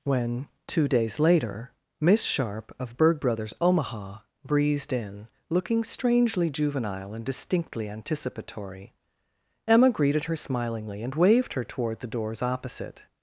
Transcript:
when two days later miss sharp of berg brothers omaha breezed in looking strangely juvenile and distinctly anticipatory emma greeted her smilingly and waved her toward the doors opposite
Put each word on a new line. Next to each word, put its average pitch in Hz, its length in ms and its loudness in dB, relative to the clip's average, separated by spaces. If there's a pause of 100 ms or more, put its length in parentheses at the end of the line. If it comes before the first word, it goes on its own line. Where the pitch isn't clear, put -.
when 123 440 -2 (200)
two 151 200 2
days 117 320 2
later 147 540 2 (260)
miss 185 240 4
sharp 110 560 -2
of 120 180 -6
berg 160 220 4
brothers 110 420 0
omaha 113 580 0 (240)
breezed 147 480 0
in 104 360 -4 (220)
looking 220 340 2
strangely 233 680 2
juvenile 113 640 -2
and 113 100 -8
distinctly 135 640 -2
anticipatory 104 1040 -8 (760)
emma 233 240 6
greeted 147 320 2
her 165 120 -4
smilingly 113 680 -4
and 131 120 -6
waved 208 400 4
her 120 100 -2
toward 113 340 -4
the 120 80 -8
doors 110 340 -4
opposite 123 600 -6 (200)